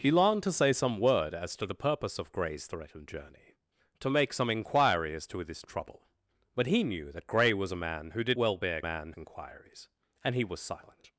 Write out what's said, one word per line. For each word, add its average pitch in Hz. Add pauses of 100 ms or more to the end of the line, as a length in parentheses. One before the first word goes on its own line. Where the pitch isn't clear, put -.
He 139
longed 190
to 190
say 139
some 123
word 95
as 87
to 104
the 95
purpose 143
of 85
Grey's 78
threatened 78
journey; 71 (460)
to 135
make 139
some 123
inquiry 110
as 78
to 92
this 80
trouble; - (520)
but 123
he 220
knew 82
that 80
Grey 117
was 98
a 90
man 80
who 113
did 123
well 107
bear 87
man 80
inquiries, - (340)
and 127
he 123
was 90
silent. - (100)